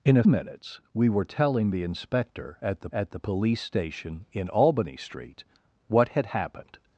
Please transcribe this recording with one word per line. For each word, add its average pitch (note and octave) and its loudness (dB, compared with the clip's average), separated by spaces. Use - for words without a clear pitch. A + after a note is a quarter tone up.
In C3+ 8
a A#2+ 6
minutes - 2
we A#2 2
were G2+ 2
telling B2 0
the F#2 -2
inspector - -6
at G2 -4
the F#2 -14
at G2+ -4
the F2+ -12
police G#2+ -2
station E2 -6
in F#2+ -6
Albany A2 2
Street - -16
what A#2 4
had C3+ -2
happened. - -8